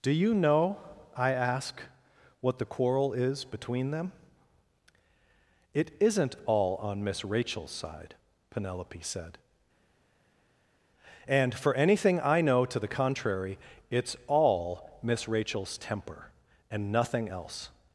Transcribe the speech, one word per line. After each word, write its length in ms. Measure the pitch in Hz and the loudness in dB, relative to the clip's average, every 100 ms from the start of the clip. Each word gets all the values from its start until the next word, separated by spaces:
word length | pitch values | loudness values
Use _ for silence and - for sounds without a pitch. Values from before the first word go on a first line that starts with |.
'Do 100 | 135 | 2
you 220 | 156 208 | 2 4
know,' 440 | 214 156 151 175 202 - - - | 4 6 6 4 -2 -12 -20 -14
I 160 | - 127 | 0 0
ask, 500 | 127 123 127 - - - _ _ _ - _ | 2 0 0 -4 -14 -18 _ _ _ -20 _
'what 180 | 127 127 | -2 0
the 80 | |
quarrel 480 | - - 127 135 139 | -6 0 0 2 0
is 320 | 120 127 139 | 0 -2 -2
between 460 | - - - 123 131 | -8 -10 -4 -2 -2
them?' 220 | 156 185 - - _ _ _ _ _ _ _ _ _ _ _ _ _ _ | -4 -6 -10 -20 _ _ _ _ _ _ _ _ _ _ _ _ _ _
"'It 180 | 143 156 - | -2 -2 2
isn't 360 | 214 208 135 - | 2 4 0 -2
all 320 | - 107 92 95 | 0 2 2 0
on 260 | 104 101 | -4 -2
Miss 200 | 104 98 | -4 -4
Rachel's 480 | 98 110 120 - 73 | -2 -2 -2 -6 -8
side,' 440 | - 80 78 78 - _ _ _ | -10 -10 -12 -16 -20 _ _ _
Penelope 520 | - 95 92 90 85 | -8 -6 -8 -10 -12
said. 360 | - 95 85 - _ _ _ _ _ _ _ _ _ _ _ _ _ _ _ _ - - - | -10 -10 -10 -18 _ _ _ _ _ _ _ _ _ _ _ _ _ _ _ _ -20 -20 2
'And, 280 | 135 127 | 4 4
for 200 | 110 147 | 2 0
anything 460 | 127 160 208 196 175 | 4 4 6 4 2
I 200 | 139 165 | 2 2
know 240 | 156 127 127 | 4 4 2
to 140 | 120 | -2
the 80 | 104 | -4
contrary, 680 | - 131 135 113 95 95 95 - - _ | -2 -2 0 -2 -4 -6 -10 -16 -20 _
it's 260 | 123 123 - - | -4 -2 -12 -2
all 720 | 147 147 92 87 87 - - | 4 4 2 -2 -8 -12 -8
Miss 260 | 117 117 - | -4 -2 0
Rachel's 500 | 110 107 104 95 - | -2 -2 -6 -8 -12
temper, 540 | - 104 - 80 - _ _ _ _ | -8 -8 -8 -16 -20 _ _ _ _
and 200 | 107 101 | -6 0
nothing 380 | 110 117 123 110 | 0 2 -2 -4
else. 420 | 95 85 - - _ _ | -8 -10 -14 -14 _ _